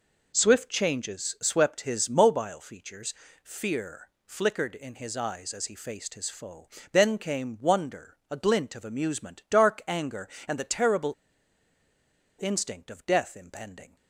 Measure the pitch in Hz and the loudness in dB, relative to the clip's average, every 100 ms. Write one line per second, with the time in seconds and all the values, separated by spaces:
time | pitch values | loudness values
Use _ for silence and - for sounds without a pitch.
0 | _ _ _ - 202 254 - - 185 135 | _ _ _ 2 6 6 4 0 0 0
1 | 110 95 - - - 165 151 - 135 113 | -4 -8 -8 -4 0 4 4 2 -6 -2
2 | 117 127 220 143 104 80 - 101 - 98 | 0 6 6 6 -6 -10 -14 -16 -16 -12
3 | 117 - - - - - 208 143 95 - | -12 -12 -20 -20 -16 -6 -2 -2 -2 -12
4 | - _ _ - 202 - 131 - 131 117 | -20 _ _ -2 -2 0 -6 -6 -16 -12
5 | 120 120 117 90 92 101 - 104 - 104 | -8 -4 -4 -4 -10 -8 -10 -10 -10 -10
6 | - 104 - - 107 82 - - - 180 | -10 -10 -10 -10 -14 -14 -18 -20 2 4
7 | 214 214 165 139 127 107 139 190 147 101 | 6 2 -4 -4 -4 -2 2 2 2 -10
8 | - _ _ 147 196 220 131 120 110 120 | -18 _ _ -2 2 2 0 -10 -8 -4
9 | 156 147 92 87 _ 214 214 208 - 175 | -2 -2 -8 -14 _ 6 6 4 -4 -4
10 | 143 110 95 - - 143 135 - 233 196 | -4 -6 -10 -12 -6 -4 -4 2 4 4
11 | 147 - _ _ _ _ _ _ _ _ | 0 -4 _ _ _ _ _ _ _ _
12 | _ _ _ _ 190 196 - 90 - 98 | _ _ _ _ -2 -2 -2 -10 -14 -10
13 | - 180 - 101 90 - 110 90 85 _ | 2 2 2 -14 -16 -12 -12 -12 -20 _